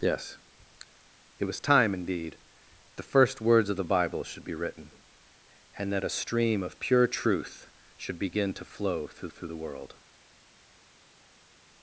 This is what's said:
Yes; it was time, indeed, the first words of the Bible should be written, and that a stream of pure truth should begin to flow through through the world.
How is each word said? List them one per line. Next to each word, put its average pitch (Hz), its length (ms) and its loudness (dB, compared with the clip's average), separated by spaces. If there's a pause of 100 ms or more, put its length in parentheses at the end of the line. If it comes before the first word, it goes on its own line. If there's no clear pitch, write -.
Yes; - 380 -2 (960)
it 101 80 -2
was - 160 -6
time, 123 320 4
indeed, 87 440 -4 (580)
the - 80 -10
first 131 380 2
words 113 280 6
of 98 60 0
the 92 80 -2
Bible 85 400 2
should - 220 -12
be 82 80 -6
written, 80 360 -6 (880)
and 98 140 -2
that 95 140 0
a 87 40 -2
stream 113 540 0
of - 160 -8
pure 123 280 4
truth - 640 -2 (280)
should 90 200 -8
begin 98 360 0
to - 100 -10
flow 87 440 -2
through - 220 -10
through 80 220 -10
the 80 140 -6
world. 69 320 -10 (1900)